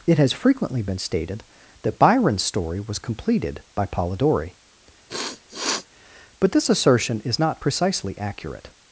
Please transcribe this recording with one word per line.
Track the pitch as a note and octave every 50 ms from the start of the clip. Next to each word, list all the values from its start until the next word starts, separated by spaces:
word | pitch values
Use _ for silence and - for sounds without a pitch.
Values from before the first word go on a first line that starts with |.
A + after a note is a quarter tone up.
| -
It | - E3+
has | D3 D3 B2 -
frequently | - - B3+ C4+ - - - C3 B2
been | G#2 F#2+ F#2+
stated | F#2+ - - - E2+ D#2+ F2 F#2+ A2 - _ - - - - - - -
that | A2 G#2 -
Byron's | C#3 E3+ A3 C4+ A#3 D3+ G#2+ F2+ -
story | - - G#2 E2+ D#2+ E2+ G2+
was | G#2 A2 G#2 -
completed | - - A2 - - - A#3+ G3 - C#2+ D2 - - _ _
by | G#2 G2+
Polidori; | - - - F2+ F2 F#2 F2+ C3+ D#3 C3+ E2 D#2 E2+ - _ _ _ _ _ _ - _ _ _ _ - - - - - - _ _ - - - - - - - _ _ - - - - - - - _ _
but | G3 F#3+
this | - D4+ - -
assertion | A3+ - - D3+ B2+ A#2 - - A#2 G#2+
is | - B2+ A#2 -
not | D#3+ D#3+ C3 -
precisely | - D3+ - - F3 F#3+ F#3 - - G2 F#2+
accurate. | - G#2 G2+ - - - D2+ B1+ G#1+ - - - _ _ _